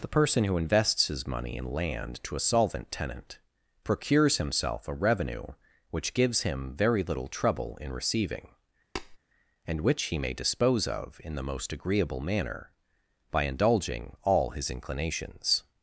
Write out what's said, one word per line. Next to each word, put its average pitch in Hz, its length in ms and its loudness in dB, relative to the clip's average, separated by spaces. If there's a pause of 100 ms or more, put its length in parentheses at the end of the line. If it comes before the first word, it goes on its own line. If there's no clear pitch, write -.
The - 60 -6
person 139 380 4
who 95 120 2
invests 95 520 2
his 67 200 -4
money 60 300 -4
in 62 160 -6
land 62 500 -4
to - 140 -6
a 69 40 -2
solvent 104 520 2
tenant, - 480 -8 (440)
procures 143 540 4
himself 65 500 -2
a 73 60 -4
revenue 85 540 0 (420)
which - 240 -2
gives 123 300 2
him 67 340 -2
very 107 260 4
little 67 260 -2
trouble 64 520 -2
in 69 120 -6
receiving, 85 560 -2 (1160)
and 80 140 -2
which 101 240 2
he 80 140 -2
may 65 160 -2
dispose 120 520 2
of 52 380 -6
in 80 120 -6
the 67 120 -4
most 67 240 -6
agreeable 80 480 0
manner, 87 520 -4 (600)
by 76 120 2
indulging 69 800 0
all 85 260 4
his 76 200 -6
inclinations. - 960 -4 (180)